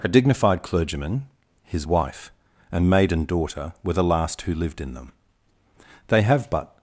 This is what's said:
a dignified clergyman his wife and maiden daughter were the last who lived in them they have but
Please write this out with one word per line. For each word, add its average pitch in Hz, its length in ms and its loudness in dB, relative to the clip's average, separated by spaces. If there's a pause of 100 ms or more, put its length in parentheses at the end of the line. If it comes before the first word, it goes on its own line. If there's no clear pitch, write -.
a - 40 -2
dignified 120 560 4
clergyman 82 640 -4 (360)
his 76 240 -6
wife 78 460 -4 (400)
and 87 180 2
maiden 90 360 4
daughter 80 480 -6 (100)
were 87 120 -2
the 90 100 2
last 82 380 0
who 87 120 -4
lived 80 240 -6
in 69 140 -10
them 64 180 -16 (960)
they 110 140 4
have 123 280 2
but 73 340 -4